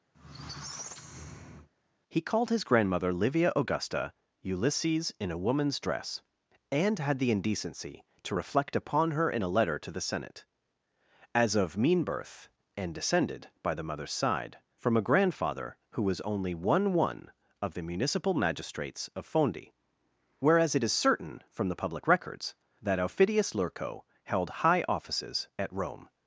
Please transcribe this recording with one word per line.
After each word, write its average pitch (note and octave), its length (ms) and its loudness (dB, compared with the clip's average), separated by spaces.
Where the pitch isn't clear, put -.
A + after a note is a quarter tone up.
He D#3+ 140 0
called A3+ 280 0
his A3+ 140 2
grandmother F#2 480 4
Livia C#3 440 2
Augusta D2 560 -2
"Ulysses C#3+ 800 0
in F#2 120 -2
a E2 60 -4
woman's C3+ 420 0
dress," - 420 -6
and F3 300 0
had C#3+ 180 0
the B2 140 2
indecency F2+ 720 -2
to - 140 -4
reflect G2+ 420 -2
upon D#3 380 0
her D#3 180 0
in A2 120 -2
a F2+ 120 -2
letter E2+ 240 4
to - 120 -10
the F2 100 -6
senate, - 440 -6
as A#2 220 4
of F#2 220 2
mean D#3 260 4
birth, - 460 -6
and F2+ 160 -4
descended, E2+ 560 0
by E2+ 100 0
the D#2 100 -4
mother's D2 300 -6
side, D2 440 -2
from A#2 220 2
a G#2+ 120 2
grandfather E2 680 0
who A#2 120 -2
was F#2+ 180 0
only F#2+ 320 -2
one C#3+ 400 2
one B1 380 -2
of F#2+ 140 -4
the F2 80 -6
municipal A#2+ 500 -2
magistrates - 840 -2
of F#2 100 -8
Fondi; C#3 460 0
whereas D#3+ 340 4
it C3 80 4
is A2 100 2
certain, E3 560 0
from F#2+ 200 0
the F2 80 0
public D#2+ 280 -4
records, - 500 0
that F#2+ 180 0
Aufidius F#3+ 540 2
Lurco D2+ 480 -2
held F#2 360 -2
high E3+ 280 4
offices - 580 -4
at G2 160 -4
Rome. D2 360 -6